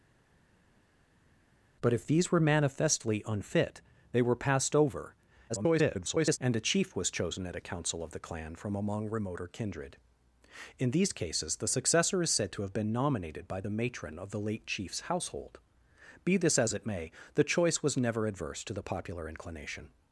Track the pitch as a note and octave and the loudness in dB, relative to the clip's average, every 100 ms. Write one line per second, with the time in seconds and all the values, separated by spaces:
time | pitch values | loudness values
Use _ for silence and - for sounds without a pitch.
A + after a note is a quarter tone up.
0 | _ _ _ _ _ _ _ _ _ _ | _ _ _ _ _ _ _ _ _ _
1 | _ _ _ _ _ _ _ _ A#2 A#2+ | _ _ _ _ _ _ _ _ 2 2
2 | - D#3 F3+ F3 D#3 D3+ C#3+ - D3+ - | 4 2 4 4 6 6 4 2 2 2
3 | A2+ G#2+ - G#2+ - E3+ B2+ - _ _ | 0 -2 0 -4 0 2 2 -2 _ _
4 | _ A#2+ B2 A#2+ C#3 C3+ - D3 D3+ D#2+ | _ 2 4 2 2 2 4 4 4 0
5 | D2 _ _ _ - - E3 D#3+ D3 - | -12 _ _ _ -6 0 4 6 4 2
6 | - E3 D#3+ - B2+ A2+ - G3 F#3+ - | -2 2 2 4 2 2 2 2 2 -2
7 | F2 - F2+ F2 F2+ E2 - F2+ E2 E2+ | -2 -2 -2 -2 -6 -8 -8 -6 -6 -6
8 | D#2+ D#2+ - E2+ D#2+ D#2+ G#2+ G2+ G#2 G#2 | -8 -10 -8 -8 -8 -8 -4 -2 -2 -4
9 | A2 A2 G2 F2 F2+ - G#2+ D#2 C#2 - | -4 -4 -4 -6 -10 -6 -6 -6 -12 -16
10 | _ _ _ _ _ - - - B2+ D#3 | _ _ _ _ _ -18 -18 -4 0 2
11 | G3 - F2 - D#2 - A2 C3 - E3 | 0 -2 -4 -4 -4 -4 0 0 2 2
12 | E3+ F#3+ E3 - G2+ - G2 A2 G#2+ A#2 | 4 0 2 0 0 -2 -4 -2 0 2
13 | C#3+ A#2+ E2+ D2 - F#2 G#2 G#2+ B2 - | 2 0 -4 -10 -6 -4 -2 -2 -2 -4
14 | D#2 D#2 G2 G#2+ G#2 A2 - - F#2 - | -10 -10 -8 -4 -4 -4 -6 -8 -6 -8
15 | - F3 - C#2+ - - _ _ _ _ | -4 -4 -4 -10 -12 -18 _ _ _ _
16 | - - - F#3 E3+ - A2+ G2+ - G2 | -20 -4 2 4 4 4 2 0 -4 -6
17 | E2 - - - C#3+ - E3+ D3+ D3 C3+ | -8 -12 -4 0 2 4 2 2 0 2
18 | A#2+ A2+ G#2+ F#2 D2 - - G2 - F#2+ | 0 0 -2 -4 -8 -8 -8 -8 -4 -6
19 | - F2 D#2 D#2+ - E2 C#2 - C#2+ _ | -4 -8 -8 -10 -12 -10 -10 -12 -14 _
20 | _ | _